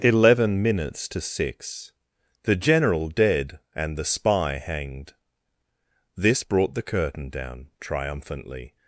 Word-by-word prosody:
Eleven 115 Hz, -3 st, +6 dB
minutes 95 Hz, -10 st, -1 dB
to -, -, -6 dB
six! -, -, -6 dB, 0.5 s
The 105 Hz, -, +4 dB
General 90 Hz, -, +3 dB
dead! 80 Hz, -6 st, +1 dB, 0.2 s
and 80 Hz, 0 st, -4 dB
the 80 Hz, -, -5 dB
spy 70 Hz, -1 st, +1 dB
hanged!' 70 Hz, -2 st, -9 dB, 1.0 s
This 110 Hz, +7 st, +3 dB
brought 95 Hz, -1 st, +1 dB
the -, -, -4 dB
curtain 70 Hz, -4 st, -4 dB
down, 65 Hz, 0 st, -10 dB
triumphantly. 70 Hz, -3 st, -8 dB
80 Hz, 115 wpm, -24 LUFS, 70-110 Hz, 1.0 s, Eleven